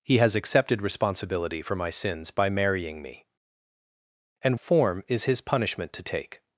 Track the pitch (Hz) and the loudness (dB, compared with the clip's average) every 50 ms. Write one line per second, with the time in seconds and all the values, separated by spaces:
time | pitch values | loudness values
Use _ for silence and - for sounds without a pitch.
0 | _ - 135 113 120 113 101 - - - - 139 131 - 123 101 98 98 - - | _ 4 6 6 6 4 4 2 0 4 4 4 4 4 -2 0 2 0 2 2
1 | 110 101 95 - - 90 95 87 85 85 85 80 76 - 101 92 87 85 82 - | 2 0 0 -2 -4 -4 -4 -2 -2 -2 -4 -6 -4 -4 -4 -4 -2 -2 -2 -2
2 | - 101 87 80 80 - _ - 98 98 98 98 98 98 95 92 85 80 78 78 | -2 -2 -4 -4 -8 -4 _ 0 0 2 2 2 2 2 0 0 -4 -6 -10 -10
3 | 71 65 60 - _ _ _ _ _ _ _ _ _ _ _ _ _ _ _ _ | -12 -14 -16 -18 _ _ _ _ _ _ _ _ _ _ _ _ _ _ _ _
4 | _ _ _ _ _ _ _ _ - 131 127 117 - - 175 160 131 98 87 95 | _ _ _ _ _ _ _ _ -2 -2 -2 -2 0 2 2 4 4 2 0 -4
5 | - - 123 113 - 139 131 - _ - 139 127 110 - - - 87 - - - | -4 -4 -2 0 0 0 0 -2 _ -2 0 0 0 -2 -2 -6 -8 -8 -10 -12
6 | 92 - - 78 71 - - - _ _ _ | -8 -6 -6 -6 -6 -8 -20 -20 _ _ _